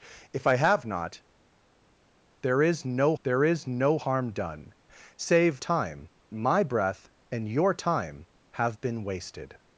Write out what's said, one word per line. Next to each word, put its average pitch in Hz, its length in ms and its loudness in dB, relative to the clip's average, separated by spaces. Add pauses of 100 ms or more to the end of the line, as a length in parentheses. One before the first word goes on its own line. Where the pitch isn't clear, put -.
(320)
If 135 140 -2
I 131 80 6
have 156 280 4
not, 90 380 -6 (1200)
there 131 180 2
is 160 240 2
no 131 400 2
there 127 180 2
is 160 240 0
no 131 300 2
harm 131 380 -2
done, 80 400 -8 (440)
save 170 440 2
time 85 540 -4 (200)
my 131 300 2
breath 107 460 -2 (240)
and 110 160 -4
your 170 260 2
time 85 540 -4 (240)
have 117 280 -2
been 117 220 -4
wasted. 90 560 -8 (180)